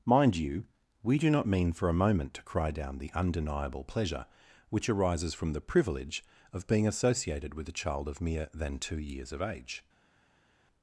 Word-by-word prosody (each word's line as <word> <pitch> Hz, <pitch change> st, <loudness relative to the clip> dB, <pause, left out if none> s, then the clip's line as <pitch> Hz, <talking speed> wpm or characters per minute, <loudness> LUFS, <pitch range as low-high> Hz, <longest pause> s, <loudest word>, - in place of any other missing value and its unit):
Mind 125 Hz, -3 st, +8 dB
you, 75 Hz, -4 st, -3 dB, 0.4 s
we 125 Hz, +6 st, +5 dB
do 160 Hz, 0 st, +5 dB
not 145 Hz, -3 st, +5 dB
mean 90 Hz, -5 st, +3 dB
for 90 Hz, +2 st, 0 dB
a 85 Hz, -, +3 dB
moment 90 Hz, -6 st, +3 dB
to -, -, -11 dB
cry 80 Hz, -1 st, -1 dB
down 70 Hz, -2 st, -6 dB
the 70 Hz, +5 st, -9 dB
undeniable 75 Hz, -6 st, -2 dB
pleasure 85 Hz, +3 st, -3 dB, 0.4 s
which 105 Hz, 0 st, 0 dB
arises 90 Hz, -6 st, +2 dB
from 80 Hz, -1 st, -3 dB
the 75 Hz, -, -4 dB
privilege -, -, +1 dB, 0.3 s
of 90 Hz, 0 st, -8 dB
being 110 Hz, -1 st, +4 dB
associated 105 Hz, -, +1 dB
with 80 Hz, -1 st, -9 dB
a -, -, -10 dB
child 70 Hz, +1 st, -3 dB
of 70 Hz, +1 st, -7 dB
mere 80 Hz, -2 st, -2 dB
than 70 Hz, -4 st, -5 dB
two 80 Hz, -, -4 dB
years 70 Hz, -3 st, -8 dB
of -, -, -7 dB
age. 60 Hz, -1 st, -5 dB
80 Hz, 185 wpm, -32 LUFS, 75-100 Hz, 0.4 s, Mind